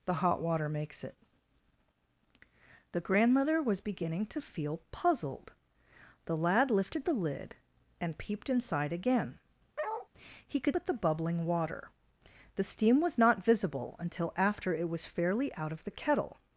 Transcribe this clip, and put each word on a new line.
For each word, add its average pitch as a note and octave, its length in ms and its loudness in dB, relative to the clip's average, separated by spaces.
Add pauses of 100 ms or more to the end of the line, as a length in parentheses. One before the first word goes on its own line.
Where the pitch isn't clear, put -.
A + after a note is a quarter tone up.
The F3+ 100 0
hot F3 260 0
water D#3+ 260 -2
makes D3+ 360 -6
it." - 120 -10 (1800)
The F3 100 0
grandmother C4 600 4
was G#3+ 200 0
beginning F3 460 -4
to - 140 -6
feel D3+ 400 -6 (100)
puzzled. - 640 -2 (720)
The D#3+ 120 -2
lad G3 340 2
lifted G#3+ 340 0
the E4+ 80 2
lid E3 420 -4 (440)
and E3+ 180 -4
peeped - 320 -8
inside D#3+ 420 0
again. F3+ 480 0 (1080)
He C#4 140 -4
could - 160 0
but - 160 -4
the F4+ 60 -2
bubbling E3 520 0
water. E3+ 460 -4 (640)
The G3 80 -2
steam A#3 380 4
was E4+ 180 0
not A3+ 260 6
visible C#3+ 540 2
until E3+ 380 -4
after F#3+ 360 0
it E3 160 -2
was E3 180 -4
fairly G3 480 0
out D#3 180 -4
of D#3+ 120 -10
the G3+ 60 -6
kettle. - 480 0 (180)